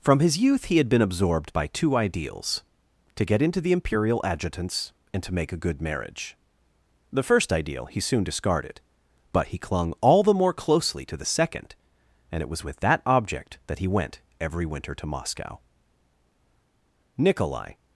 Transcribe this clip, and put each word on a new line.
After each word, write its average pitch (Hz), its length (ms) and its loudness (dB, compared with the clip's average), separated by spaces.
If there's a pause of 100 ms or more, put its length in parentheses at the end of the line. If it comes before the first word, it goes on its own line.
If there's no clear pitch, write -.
From 139 180 6
his 160 200 4
youth 269 260 4
he 170 120 2
had 139 120 4
been 117 140 6
absorbed 87 500 0
by 76 140 0
two 151 280 0
ideals: 80 680 -4 (520)
to - 80 -2
get 104 160 2
into 170 220 0
the 170 100 0
Imperial 117 540 2
adjutants, 87 680 -4 (200)
and 95 80 -2
to 92 120 -6
make 85 200 -2
a 82 100 -8
good 80 160 -2
marriage; 76 560 -6 (800)
the 135 80 2
first 233 320 2
ideal 73 320 -4
he - 140 -6
soon 110 240 0
discarded, 82 580 -2 (500)
but - 180 2
he 90 100 -8
clung 85 420 -2
all 160 220 6
the 208 100 6
more 185 200 2
closely 156 520 0
to - 100 -10
the - 160 -6
second, - 440 -4 (560)
and 80 100 -4
it 65 80 -6
was 78 140 -8
with 73 160 -10
that 127 260 0
object - 600 0
that 80 100 -6
he 92 100 -4
went 92 340 -2 (180)
every 82 260 -4
winter 73 300 -8
to - 100 -12
Moscow. 67 540 -8 (1600)
Nikolai 71 580 0 (220)